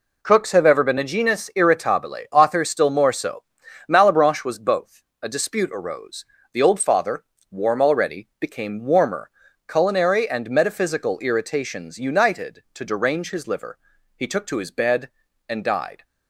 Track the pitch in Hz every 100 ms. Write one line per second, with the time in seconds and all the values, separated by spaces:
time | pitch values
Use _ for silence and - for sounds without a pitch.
0 | _ _ - 214 214 185 160 139 135 131
1 | 139 185 226 208 - 196 170 165 123 95
2 | 78 62 - 147 151 175 151 - 147 143
3 | 139 - 87 - _ _ - - - 170
4 | 156 156 151 151 131 107 113 104 - _
5 | _ _ 113 135 - 220 185 104 87 71
6 | 50 - - _ _ 113 135 202 - 101
7 | 92 127 _ _ _ 95 107 123 139 139
8 | 87 82 110 _ 160 - 107 104 120 180
9 | 139 80 - _ _ _ - 160 185 196
10 | 175 202 233 123 113 131 185 - 180 156
11 | 120 95 - 113 - 147 127 98 82 85
12 | 131 165 226 92 78 _ _ - 127 107
13 | 120 160 175 180 113 95 58 - _ _
14 | _ _ 123 196 202 120 92 - 117 123
15 | 131 _ _ _ - 113 110 98 50 50
16 | _ _